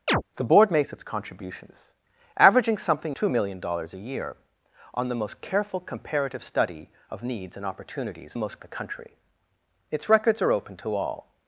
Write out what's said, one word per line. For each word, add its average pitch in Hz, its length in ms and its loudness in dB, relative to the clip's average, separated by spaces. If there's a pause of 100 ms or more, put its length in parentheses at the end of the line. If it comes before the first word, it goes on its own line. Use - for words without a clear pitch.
(360)
The 131 80 -2
board 196 260 8
makes 151 220 2
its - 100 -12
contributions, - 880 -10 (460)
averaging 220 400 8
something 151 380 0
two 202 160 0
million 98 300 0
dollars 85 340 -4
a 95 40 -12
year, 98 380 -6 (560)
on 127 160 -2
the 123 60 -2
most 110 260 -4
careful 196 400 -2
comparative 135 640 -4
study 90 460 -2 (200)
of 101 120 -8
needs 110 340 -6
and 101 80 -8
opportunities 98 720 -8
most 110 260 -6
the - 60 -18
country. - 460 -10 (760)
Its - 180 -4
records 214 320 4
are 165 100 4
open 101 260 -2
to 107 160 -4
all. 78 360 -4 (180)